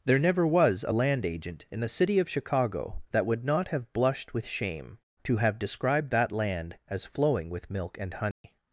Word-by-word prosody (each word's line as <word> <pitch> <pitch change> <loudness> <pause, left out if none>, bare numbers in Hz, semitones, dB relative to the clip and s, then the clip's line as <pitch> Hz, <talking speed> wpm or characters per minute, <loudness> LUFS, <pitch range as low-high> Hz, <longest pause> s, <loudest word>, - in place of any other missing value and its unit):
There 130 +1 +5
never 175 +2 +4
was 155 - +5
a - - -1
land 125 +3 +2
agent 85 0 -6
in 115 - -6
the 115 - -1
city 185 - +3
of 180 -3 +2
Chicago 130 -7 -2
that - - +2
would 115 +1 0
not 155 +7 +1
have 125 -7 -4
blushed 130 +5 +1
with 115 -1 -3
shame 80 - -5 0.3
to 120 - +2
have 110 -1 +2
described 130 +7 0
that 115 0 +3
land 95 -6 -3
as 95 -1 -4
flowing 140 - 0
with 90 +2 -9
milk 95 -3 -6
and 95 -2 -6
honey. 105 -1 -6
115 Hz, 200 wpm, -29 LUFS, 100-140 Hz, 0.3 s, There